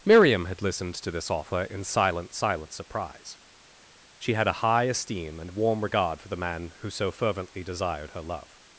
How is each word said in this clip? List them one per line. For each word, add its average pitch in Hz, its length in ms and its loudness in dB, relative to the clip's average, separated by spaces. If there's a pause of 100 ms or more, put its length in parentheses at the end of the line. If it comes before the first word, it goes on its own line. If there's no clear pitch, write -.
Miriam 165 420 8
had 92 180 -6
listened 92 320 -2
to - 160 -6
this 82 180 -4
offer 90 360 -2
in 98 180 -10
silent 92 500 2
silent 82 400 -2
surprise. - 680 -10 (800)
She - 140 -2
had 107 160 2
a 87 140 0
high 117 220 4
esteem 90 540 -4
and 85 140 -12
warm 110 300 2
regard 92 400 0
for 92 80 -18
the 95 80 -4
man 85 400 -6
who 107 100 -10
so 95 240 -4
fervently 95 500 -4
desired 87 500 -6
her 87 100 -10
love. 82 380 -10 (180)